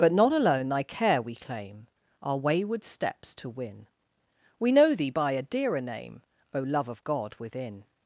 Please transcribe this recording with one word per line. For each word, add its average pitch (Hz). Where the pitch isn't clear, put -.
But 165
not 214
alone 147
thy 139
care 165
we 117
claim, 107
Our 139
wayward 180
steps -
to -
win; 110
We 240
know 294
thee 147
by 143
a 135
dearer 233
name, 117
O 139
Love 135
of 120
God 123
within! 113